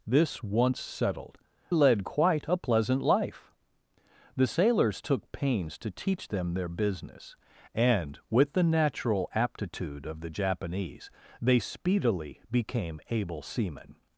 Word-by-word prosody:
This 140 Hz, +8 st, +3 dB
once 120 Hz, +5 st, +2 dB
settled, -, -, -4 dB, 0.3 s
led 130 Hz, -, +5 dB
quite 155 Hz, -, +2 dB
a 180 Hz, +3 st, +2 dB
pleasant 125 Hz, -, +2 dB
life. -, -, +1 dB, 0.8 s
The 130 Hz, 0 st, +4 dB
sailors 170 Hz, -, +3 dB
took 140 Hz, -, -2 dB
pains 95 Hz, -, -2 dB
to 110 Hz, -, -5 dB
teach 190 Hz, -, -3 dB
them 90 Hz, -4 st, -2 dB
their 90 Hz, 0 st, -2 dB
business, 95 Hz, +1 st, -4 dB, 0.4 s
and, 105 Hz, -11 st, +2 dB
with 140 Hz, +5 st, +4 dB
the 180 Hz, -, +3 dB
natural 150 Hz, -, +2 dB
aptitude 90 Hz, -10 st, -3 dB
of 80 Hz, 0 st, -7 dB
the 85 Hz, -, -6 dB
Japanese, 95 Hz, +1 st, -4 dB, 0.3 s
they 125 Hz, +1 st, +5 dB
speedily 115 Hz, -, -1 dB
became 110 Hz, -9 st, -2 dB
able 95 Hz, -9 st, -2 dB
seamen. 90 Hz, -, -5 dB
110 Hz, 125 wpm, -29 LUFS, 90-135 Hz, 0.8 s, led